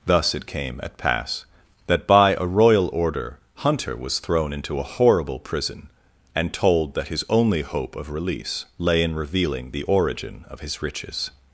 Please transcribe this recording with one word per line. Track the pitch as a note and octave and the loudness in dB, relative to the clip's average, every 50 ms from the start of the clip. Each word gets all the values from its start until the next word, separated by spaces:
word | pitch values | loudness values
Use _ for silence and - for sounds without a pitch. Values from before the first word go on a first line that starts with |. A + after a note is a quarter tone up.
| _ | _
Thus | F2+ F2+ E2 D#2 - - | 4 2 2 2 0 -4
it | D2 - | -6 -8
came | - - D2+ C#2 B1+ B1 C2+ | -8 -8 -6 -6 -6 -8 -8
at | - - - | -10 -12 -12
pass | - - D2 A#1+ A1+ - - - - - _ _ _ _ _ _ _ _ | -2 -2 0 0 0 -4 -8 -10 -12 -12 _ _ _ _ _ _ _ _
that | - F2 E2+ - | -2 -2 -2 4
by | - G2 G2+ G2+ G2 F#2 | 6 8 8 8 6 4
a | - F2+ | 0 -2
royal | F2+ F2+ G2+ A2+ A#2 A2 G2+ F#2 - - | 0 4 6 6 6 6 6 2 0 0
order | E2 E2+ E2 C#2+ C#2 A#1+ A#1+ - _ _ _ _ | 0 -2 0 -2 -4 -8 -8 -12 _ _ _ _
hunter | - - D3 D#3 C3+ - - A#1+ | -2 0 0 0 0 -4 -6 -6
was | A#1+ B1 C#2 - - | -6 -6 -6 -6 -6
thrown | - - E2+ E2 D#2 D2 C#2+ | -2 0 0 0 0 0 -4
into | D2 C#2+ - D2 C#2 | -8 -6 -6 -4 -6
a | C2+ | -6
horrible | - - - B2 B2 G#2+ F2 D2+ C#2 C2+ C2 | -6 0 4 6 6 6 4 0 -4 -8 -8
prison, | - - D#2 D2+ - - - - - - _ _ _ _ _ _ _ _ _ | -6 -6 -6 -4 -4 -6 -10 -12 -16 -20 _ _ _ _ _ _ _ _ _
and | D#2+ E2+ E2+ - | -2 -2 -2 -2
told | - - F#2+ F2 E2 D#2+ C#2+ C#2+ | 2 4 4 4 4 2 0 -4
that | D2+ D2 - | -6 -6 -4
his | E2 D#2+ - | -6 -6 -2
only | - G#2+ A2+ A#2 A2+ F#2+ D#2 | 2 2 4 4 4 2 0
hope | C#2 - - D2 C2 - - | -2 -4 -4 -6 -6 -6 -8
of | - D2 D2 | -10 -10 -6
release | D2+ D#2 F2 F#2 D#2+ A1+ G#1 - - - - _ _ | -6 -4 -4 -4 -4 -4 -6 -10 -10 -10 -12 _ _
lay | - E2+ F2 E2+ E2 E2+ | -2 0 2 4 4 2
in | E2 D#2+ | 2 0
revealing | D#2+ D2+ C#2 D#2+ F#2+ F2 D#2 C2+ B1+ B1+ B1+ | -4 -4 -2 0 0 0 0 -2 -4 -8 -8
the | C2 C#2+ - | -8 -6 -2
origin | - G2 F#2+ F2 D2 A#1+ - - G#1+ G1+ G1+ - - | 2 2 2 2 0 -2 -4 -10 -12 -12 -14 -16 -16
of | - - | -14 -12
his | - D2 - - | -10 -12 -8 -6
riches. | D#2 C#2+ - - - - - - - E2+ _ _ _ _ | -6 -8 -6 -8 -12 -10 -10 -10 -10 -10 _ _ _ _